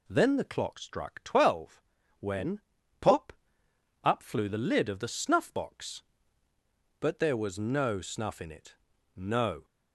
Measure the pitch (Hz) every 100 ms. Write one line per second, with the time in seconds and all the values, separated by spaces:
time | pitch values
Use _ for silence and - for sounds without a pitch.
0 | _ 101 240 277 - - 95 - - -
1 | 73 - - 254 285 87 78 - _ _
2 | _ _ 101 98 147 208 _ _ _ _
3 | - - - - _ _ _ _ _ _
4 | 147 196 - 117 104 107 143 269 110 98
5 | 117 - - 330 - 202 151 - - -
6 | _ _ _ _ _ _ _ _ _ _
7 | 151 - 160 120 107 98 107 139 131 101
8 | 82 - 107 - 82 76 - _ _ _
9 | _ - 95 117 113 78 _ _ _